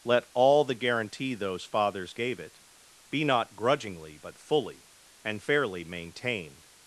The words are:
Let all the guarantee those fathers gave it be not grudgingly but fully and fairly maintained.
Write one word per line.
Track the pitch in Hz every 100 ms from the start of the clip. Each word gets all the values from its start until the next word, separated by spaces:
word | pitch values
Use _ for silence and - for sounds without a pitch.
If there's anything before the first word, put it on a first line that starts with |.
Let | 120 120 -
all | 123 131 147
the | 139
guarantee | 117 123 117 107 - 131
those | 117 98 90
fathers | - 113 104 95 90
gave | - 120 95
it | 80 - - - - - -
be | 139
not | 151 123 -
grudgingly | 101 117 143 113 87 78 76
but | 85 -
fully | - 151 95 - - - - -
and | 110 107
fairly | - 147 120 90
maintained. | 82 87 85 - 123 110 78 - - -